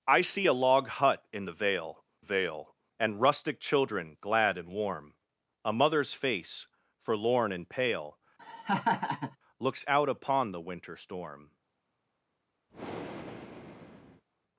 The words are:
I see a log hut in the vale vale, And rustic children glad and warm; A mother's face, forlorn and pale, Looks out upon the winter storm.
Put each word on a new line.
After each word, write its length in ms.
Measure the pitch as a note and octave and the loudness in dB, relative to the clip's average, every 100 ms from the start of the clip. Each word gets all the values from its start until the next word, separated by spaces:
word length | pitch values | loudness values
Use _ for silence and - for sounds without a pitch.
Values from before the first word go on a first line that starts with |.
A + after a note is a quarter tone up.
| - | 6
I 140 | D3+ | 4
see 260 | F3 G3+ | 4 2
a 80 | F#3+ | 2
log 340 | B2+ C3 C3+ B2 | 4 6 4 2
hut 380 | - C#3 G2 _ | 2 4 4 _
in 100 | G#2+ | -8
the 80 | F#2 | -8
vale 540 | E2 G#2 F#2 D#2+ - _ _ | 0 0 0 -4 -12 _ _
vale, 560 | - G2 F2 D#2 D2 _ _ _ | -2 0 0 -4 -12 _ _ _
And 200 | A2 G#2 | -2 4
rustic 380 | C3 C#3+ - C#3+ | 4 4 -6 -8
children 600 | - C#3+ C3+ G2+ D#2+ D2+ | 0 2 2 -2 -6 -10
glad 360 | G2+ A2 G#2+ F2+ | 0 4 4 2
and 120 | E2+ | -6
warm; 460 | G2 G#2 E2 D2 _ _ _ _ _ | -2 -2 -2 -10 _ _ _ _ _
A 80 | A2+ | -2
mother's 420 | A2 D3+ D3+ C3 | 2 4 4 0
face, 540 | - C3+ G2+ - - - _ _ _ | -2 -2 -2 -4 -12 -12 _ _ _
forlorn 560 | - G#2+ A2+ B2 A2 | -4 0 2 2 2
and 160 | F2+ E2+ | -2 -6
pale, 520 | - B2+ F#2 D2+ _ _ _ - - - G3 - G3+ F3+ D3+ C#3 - _ _ | -2 0 -2 -6 _ _ _ -20 -14 -4 0 0 0 -2 -6 -8 -12 _ _
Looks 260 | B2+ - - | -4 -4 0
out 200 | C#3+ C#3 | 2 2
upon 440 | A#2 - C3+ A#2 | -2 0 0 0
the 80 | F2 | -4
winter 360 | E2 F2+ - E2 | -8 -10 -12 -16
storm. 540 | - F#2+ E2 D2 D2 _ _ _ _ _ _ _ _ _ _ _ _ - - - - - - - - - - - - - - - _ _ _ | -12 -10 -10 -14 -20 _ _ _ _ _ _ _ _ _ _ _ _ -16 -12 -10 -10 -12 -12 -14 -16 -16 -18 -20 -20 -20 -20 -20 _ _ _